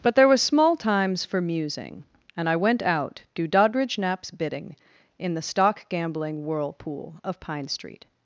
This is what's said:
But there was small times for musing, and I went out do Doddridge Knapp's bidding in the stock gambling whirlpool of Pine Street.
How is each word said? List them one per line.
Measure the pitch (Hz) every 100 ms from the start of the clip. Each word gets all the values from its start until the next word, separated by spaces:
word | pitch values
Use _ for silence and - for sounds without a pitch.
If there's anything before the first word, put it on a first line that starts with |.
But | 240
there | 247 269
was | 262
small | - 294 320
times | 339 220 202 190 185
for | - 190
musing, | 170 165 151 135 82 - - _ _
and | - 165
I |
went | 165 202 240
out | - 160 139 - _
do | - 165
Doddridge | 196 214 247 262 -
Knapp's | 185 185 -
bidding | 160 156 135 - 151 _ _ _ _
in | 180
the | 165
stock | - - 196 208 -
gambling | 175 165 156 156 151
whirlpool | 151 156 143 - 160 135 135 156
of | 190 180
Pine | - 147 135
Street. | - 73 50 - _